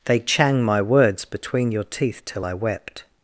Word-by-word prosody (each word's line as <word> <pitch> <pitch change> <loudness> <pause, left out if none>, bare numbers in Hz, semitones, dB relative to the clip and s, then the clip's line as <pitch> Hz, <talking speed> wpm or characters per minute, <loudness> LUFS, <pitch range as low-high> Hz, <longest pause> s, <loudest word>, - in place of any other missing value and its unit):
They 120 -1 +3
chang 135 +2 +3
my 105 -2 +2
words 105 -3 +3
between 120 +3 -3
your 105 -1 -3
teeth - - -5
till 95 - -7
I 90 0 -5
wept. 105 0 -6
110 Hz, 185 wpm, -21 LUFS, 105-125 Hz, -, They